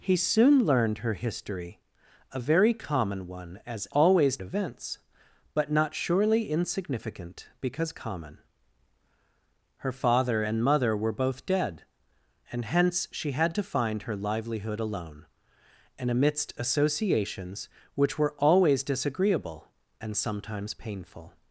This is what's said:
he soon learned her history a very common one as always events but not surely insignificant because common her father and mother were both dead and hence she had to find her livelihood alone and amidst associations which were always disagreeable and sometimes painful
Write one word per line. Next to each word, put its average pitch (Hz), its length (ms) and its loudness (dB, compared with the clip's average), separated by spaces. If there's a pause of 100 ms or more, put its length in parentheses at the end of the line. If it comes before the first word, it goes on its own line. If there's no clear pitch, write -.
he 185 120 2
soon 254 500 4
learned 117 340 2
her 113 140 -2
history 95 680 -6 (520)
a 135 80 -6
very 170 340 4
common 101 540 -2
one 90 400 -10
as 113 240 -8
always 156 480 4
events 143 560 -6 (560)
but 147 180 0
not 151 220 2
surely 214 560 2
insignificant 135 1000 -4 (120)
because 160 320 -2
common 87 460 -8 (1400)
her 131 140 -4
father 120 500 2
and 110 220 0
mother 127 320 2
were 107 180 -2
both 131 340 -4
dead 156 360 -2 (680)
and 117 140 -4
hence 175 440 0
she 147 220 -6
had 160 220 0
to 202 100 -2
find 110 380 -2
her 110 120 -4
livelihood 107 640 -2
alone 87 460 -6 (760)
and 123 100 -2
amidst 135 480 0
associations 120 1120 0 (260)
which 139 220 2
were 151 220 0
always 156 460 6
disagreeable 135 840 -2 (320)
and 107 180 -4
sometimes 104 560 -4
painful 90 640 -10 (140)